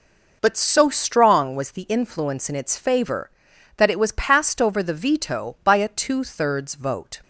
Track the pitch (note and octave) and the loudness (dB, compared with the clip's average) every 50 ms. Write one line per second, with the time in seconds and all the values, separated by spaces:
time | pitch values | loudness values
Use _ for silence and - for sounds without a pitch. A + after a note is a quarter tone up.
0 | _ _ _ _ _ _ _ _ - A3+ - - - - - D#4 D4+ C#4+ - - | _ _ _ _ _ _ _ _ 0 0 0 0 -6 0 4 4 4 4 0 -6
1 | - - - A#3 A#3 A3 G3 D#3 C#3 C3 C3 C3+ C#3 - _ F#3+ F3+ - G#3+ A#3+ | -8 -2 2 4 6 6 6 4 2 -2 -6 -6 -8 -8 _ -14 -6 -4 -2 -4
2 | B3 - - E3+ D3+ C#3+ C3+ C3 - - D3 C#3 C3 - - - _ B3+ B3+ B3+ | -2 -4 -6 -6 -4 -4 -4 -6 -6 -6 -8 -6 -6 -6 -8 -4 _ 0 0 0
3 | A#3+ - B2 F#2+ - - _ _ _ _ _ _ _ _ _ - G#3+ G#3 F3 F#3 | 0 -2 -4 -8 -8 -12 _ _ _ _ _ _ _ _ _ 4 4 4 4 2
4 | A3 G#3 - - - - C#4 D4 D4+ - - - B3 A3 G3 G#3 F#3 E3+ D#3 D3+ | -2 -2 -2 -8 2 2 2 2 2 -2 -2 0 0 0 0 -2 -2 -2 -6 -4
5 | F#3 C4+ D4+ D4+ - - C3 A2 G#2 A#2 - _ _ G3 G3+ G3+ G#3 G#3+ _ - | 0 -2 0 -2 -2 -6 -6 -6 -6 -10 -14 _ _ 4 4 4 2 -2 _ -8
6 | - - C4+ C4 B3+ - - - D#3+ C#3+ C#3+ C#3 C#3 C#3 - C#3+ B2+ C3+ A#2+ F#2 | -6 -4 -4 -4 -4 -8 -4 -4 -2 -2 -2 -4 -6 -8 -14 -8 -6 -6 -6 -6
7 | - _ - - - | -8 _ -20 -20 -18